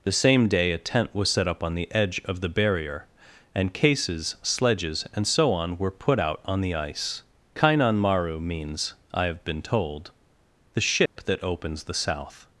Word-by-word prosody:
The 100 - -1
same 130 +4 +6
day 90 -4 +3
a 85 - -3
tent - - -1
was 100 0 +1
set 95 -3 +2
up 85 -1 -3
on 85 0 -3
the 85 0 -5
edge 105 -4 +1
of 95 -1 -5
the 95 - -2
Barrier, 80 -6 -1 0.5
and 95 -1 -1
cases, 95 - +2
sledges, 95 -11 +1
and 105 0 -2
so 150 +7 +5
on, 85 0 -3
were 95 +1 -2
put 135 +9 +1
out 75 0 -1
on 95 0 -2
the 90 -2 -2
ice. 75 -2 -4 0.3
Kainan 145 -9 +4
Maru 90 -5 +1
means, 80 -2 -5 0.2
I 90 - +1
have 85 0 -5
been 80 -3 -5
told, 75 -1 -3 0.6
"the - - -1
ship - - +3
that - - -2
opens 85 -4 -5
the - - -9
South." - - -4
90 Hz, 185 wpm, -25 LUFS, 85-105 Hz, 0.6 s, same